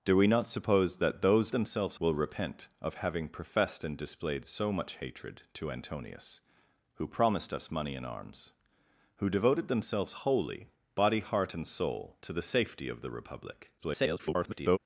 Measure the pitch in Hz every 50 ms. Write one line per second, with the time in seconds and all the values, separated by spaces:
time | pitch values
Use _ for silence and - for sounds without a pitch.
0 | _ - 95 95 101 104 113 117 107 - - 101 - 113 104 98 95 87 - -
1 | 90 78 - 85 95 95 104 113 110 - - 123 107 - - 110 101 90 - -
2 | 87 82 78 73 76 - - - 95 - - - - - _ _ - 78 - -
3 | - 87 80 85 80 73 - - 82 - - 107 101 - - - - 80 73 71
4 | 73 73 - _ - 78 71 69 65 - - - 107 104 101 90 - - - -
5 | - 64 - - - 50 - - - _ _ - 80 73 64 64 - - 78 71
6 | 62 50 50 - - - - - _ _ _ _ _ _ _ _ _ _ _ _
7 | 80 76 - - 117 113 101 85 - - 80 67 - - 82 78 76 73 67 65
8 | 62 62 58 52 50 50 50 - - - _ _ _ _ _ _ _ _ _ _
9 | _ _ _ _ 101 98 90 98 101 123 143 165 165 165 135 110 101 - - 104
10 | 92 - - - - 139 135 117 80 58 - - - - _ _ _ _ _ -
11 | 101 107 110 110 98 - 113 101 95 95 - 85 76 - - - 90 73 60 50
12 | 50 - - _ - - 82 82 85 - - 127 110 - - - 69 64 60 58
13 | 64 64 58 58 - - 67 - - 50 - _ - _ _ _ - 80 73 -
14 | 139 - - - - - - 90 87 - - - 71 87 90 98 _